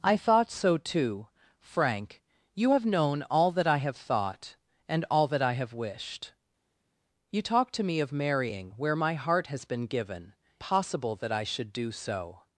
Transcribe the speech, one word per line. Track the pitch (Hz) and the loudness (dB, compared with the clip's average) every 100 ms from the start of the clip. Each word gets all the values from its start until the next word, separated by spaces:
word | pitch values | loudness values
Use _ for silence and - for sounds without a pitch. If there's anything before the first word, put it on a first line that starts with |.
"I | 190 | 2
thought | 208 - 220 233 | 2 6 4 4
so | - 190 165 | 0 2 2
too. | - 175 123 101 110 _ _ _ | 0 0 0 -2 -12 _ _ _
Frank, | - - 143 104 104 - _ _ _ | -6 0 2 0 -8 -16 _ _ _
you | 190 247 | 0 4
have | 277 | 4
known | 226 185 151 143 | 4 2 2 0
all | 139 156 175 | 0 2 4
that | 175 165 | 4 2
I | 147 | 2
have | 143 123 | 0 -6
thought, | - 117 98 - - - _ _ - | -2 0 0 -6 -18 -20 _ _ -4
and | 160 - | -2 2
all | 156 147 | 2 2
that | 143 | 2
I | 127 | 0
have | 123 120 | 0 -6
wished. | 117 110 98 - - - _ _ _ _ _ _ _ _ _ _ | -6 -8 -8 -12 -12 -16 _ _ _ _ _ _ _ _ _ _
You | 202 | -6
talk | 202 233 254 | 0 0 0
to | - | -2
me | 190 165 | -2 0
of | 143 | -2
marrying | 143 143 139 123 98 92 107 | -2 0 0 0 -4 -10 -4
where | 147 156 | -2 0
my | 160 160 | 0 -2
heart | 143 175 170 | 0 0 0
has | 139 - | -8 -6
been | 120 117 | -6 -2
given. | 123 101 90 87 _ _ _ | -4 -4 -10 -12 _ _ _
Possible | - 190 185 165 120 107 | -2 0 0 -4 -4 -4
that | 113 | -2
I | 110 | -2
should | 107 - 113 | -2 -6 -6
do | 123 117 | -4 -6
so?" | 107 - 98 85 87 _ | -6 -6 -6 -6 -14 _